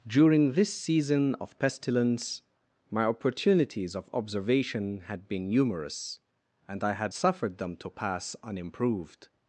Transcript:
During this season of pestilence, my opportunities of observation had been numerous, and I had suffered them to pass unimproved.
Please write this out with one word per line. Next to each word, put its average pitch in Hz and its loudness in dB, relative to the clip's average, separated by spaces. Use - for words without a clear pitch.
During 147 6
this 196 2
season 143 2
of - -12
pestilence, 120 0
my 110 0
opportunities 117 0
of 92 -8
observation 104 -2
had 98 -10
been 95 -4
numerous, 101 -2
and 98 -6
I 104 0
had 101 -4
suffered 127 -2
them 87 -6
to 92 -12
pass - -6
unimproved. 95 -6